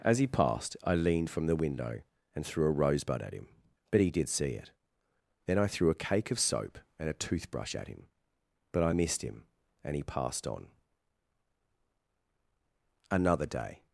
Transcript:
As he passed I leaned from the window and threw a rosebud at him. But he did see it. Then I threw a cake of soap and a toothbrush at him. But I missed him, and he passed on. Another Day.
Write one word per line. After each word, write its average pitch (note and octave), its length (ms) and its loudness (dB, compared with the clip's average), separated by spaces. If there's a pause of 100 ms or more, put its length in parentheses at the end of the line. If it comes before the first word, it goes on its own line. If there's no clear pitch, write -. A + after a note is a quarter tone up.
As A#2 160 4
he C3+ 100 2
passed B1+ 560 2
I F2+ 120 2
leaned E2 340 2
from D#2 180 -2
the E2 80 2
window B1 460 -4 (340)
and D2+ 100 -6
threw D#2+ 200 0
a D#2 60 4
rosebud C#2+ 500 2
at G1+ 120 -10
him. G1+ 140 -12 (440)
But G#2 100 6
he F#2 80 4
did D#2+ 200 0
see - 160 -2
it. B1 260 -8 (760)
Then F#2 120 2
I G2+ 100 4
threw F2 220 2
a D#2+ 60 2
cake - 360 0
of A#2 80 -2
soap - 400 -2 (180)
and D#2 120 -4
a D#2 40 -4
toothbrush - 640 -4
at G1+ 120 -8
him. - 200 -16 (640)
But E2+ 120 2
I E2+ 100 4
missed E2+ 300 0
him, A1 220 -10 (400)
and D2 120 -4
he C#2+ 80 -4
passed - 420 -4
on. G1+ 220 -8 (2500)
Another F2 360 2
Day. G#1+ 360 -8 (120)